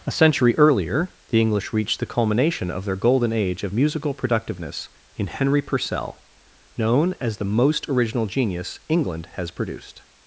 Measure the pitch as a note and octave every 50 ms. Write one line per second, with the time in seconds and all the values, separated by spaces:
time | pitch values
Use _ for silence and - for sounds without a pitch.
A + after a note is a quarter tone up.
0 | _ - - - E3 D#3 D3 - C3 A#2+ - - D3+ D#3 C3+ G#2 E2+ D#2 F#2 C#3+
1 | F3+ - - _ _ - - A2+ A2+ A2 G#2+ G2+ - - - A2 G#2+ - - -
2 | - - - B2+ A2+ G#2+ G#2+ A2+ C3+ E3+ - - - F2 - F#2+ G2 G2+ F#2+ F#2+
3 | A#2 A#2+ C3 B2+ A#2+ A2+ A2+ A2+ G2+ F#2 F2+ - - F#2+ G2 A2+ C#3 D3+ D3 D3+
4 | D3 D3+ C3 - - A2+ A#2+ A2 - - G2 F2+ E2+ D2 C#2+ - - - - -
5 | _ _ _ - G2+ F2+ - - C#3 C#3 C#3+ D3 C#3+ - - B2+ - - - C2+
6 | A1+ - - - _ _ _ - _ - _ _ _ _ _ - A2 A2 A#2+ C3+
7 | E3 F#3 F3 - C3+ A#2 G#2 - G2+ G2 G#2 A2+ B2+ D3 D3+ - - - C#3 B2
8 | A#2+ A2 A2 B2 A2+ G2+ - C3+ B2+ G#2 F2+ F2 F2 - - - _ - D#3 F3
9 | C3+ F#2+ E2 E2 E2 - - - F2+ E2 - - A2+ F#2 C#2+ A#1 - - - -
10 | - _ _ _ _